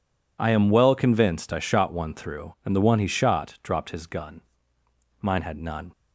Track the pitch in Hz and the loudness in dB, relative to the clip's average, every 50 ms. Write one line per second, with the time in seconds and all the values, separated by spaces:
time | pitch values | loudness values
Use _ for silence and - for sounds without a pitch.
0 | _ _ _ _ _ _ _ - 107 113 113 107 104 101 101 113 123 135 135 - | _ _ _ _ _ _ _ -2 0 2 4 4 4 6 6 6 6 6 4 4
1 | - 127 117 110 113 95 82 80 - - - 80 - - - 107 95 80 73 85 | 2 2 4 4 4 2 2 -4 -6 -8 -8 -8 -2 0 0 0 0 0 -2 -6
2 | 80 78 82 - - 87 73 76 82 85 - _ _ - 98 98 98 113 117 107 | -6 -6 -8 -10 -12 -12 -12 -10 -12 -16 -18 _ _ -2 0 4 4 4 4 4
3 | 101 87 - - 131 123 98 80 73 - - _ - - 95 80 - - - 82 | 0 -2 -2 0 0 2 0 0 -4 -8 -18 _ -6 -4 -4 -4 -4 -8 -12 -12
4 | 82 - - 90 78 76 78 - _ _ _ _ _ _ _ _ _ _ _ _ | -12 -10 -10 -10 -10 -10 -16 -20 _ _ _ _ _ _ _ _ _ _ _ _
5 | _ _ _ _ - 101 92 92 80 85 78 76 80 82 78 76 85 87 - _ | _ _ _ _ -4 -2 -2 -2 -4 -6 -10 -10 -10 -8 -8 -10 -12 -14 -18 _
6 | _ _ | _ _